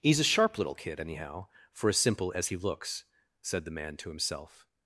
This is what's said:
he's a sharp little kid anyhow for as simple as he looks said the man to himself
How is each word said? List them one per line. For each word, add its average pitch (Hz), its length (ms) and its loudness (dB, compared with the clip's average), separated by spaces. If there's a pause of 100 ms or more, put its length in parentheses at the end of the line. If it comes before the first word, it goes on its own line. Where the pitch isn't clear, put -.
he's 147 180 6
a 156 40 4
sharp 220 340 4
little 71 180 -2
kid 78 240 -8
anyhow 80 480 -8 (240)
for - 180 2
as 98 80 4
simple 95 380 2
as 90 120 -2
he 95 100 -4
looks - 480 -4 (360)
said 87 240 -4
the 80 60 -8
man 78 260 -8
to - 120 -12
himself - 580 -8 (180)